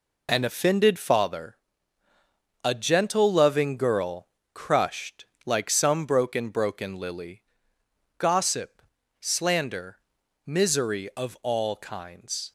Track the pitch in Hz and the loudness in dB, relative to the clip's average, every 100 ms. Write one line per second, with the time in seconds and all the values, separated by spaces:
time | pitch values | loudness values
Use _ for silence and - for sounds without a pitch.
0 | _ _ - 123 123 - 175 196 214 185 | _ _ -2 0 0 0 2 4 4 2
1 | - 117 95 85 80 _ _ _ _ _ | 2 2 2 -4 -12 _ _ _ _ _
2 | _ _ _ _ _ _ 123 120 110 170 | _ _ _ _ _ _ -4 -2 2 2
3 | 208 214 208 175 147 139 143 131 127 104 | 2 2 4 6 6 4 -2 0 0 2
4 | 90 87 _ _ _ - - 143 92 - | -2 -6 _ _ _ -20 0 2 2 -4
5 | - _ - _ - 113 107 - 147 156 | -14 _ -20 _ -2 -2 0 2 2 0
6 | 143 131 123 127 117 113 104 - 98 95 | 2 2 2 -4 -4 -2 -2 -2 -8 -6
7 | 90 87 87 95 _ _ _ _ _ _ | -8 -8 -12 -16 _ _ _ _ _ _
8 | _ _ 165 180 185 127 92 _ _ _ | _ _ 0 2 0 -4 -8 _ _ _
9 | _ _ - - 175 175 135 104 92 - | _ _ -4 -2 0 0 -2 -8 -10 -20
10 | _ _ _ _ - 160 196 143 117 101 | _ _ _ _ -4 0 2 2 0 -2
11 | 98 - 127 - 123 113 107 101 - 98 | -6 -8 -8 -6 -2 -2 -2 -4 -10 -12
12 | 87 87 - - - | -12 -18 -10 -8 -8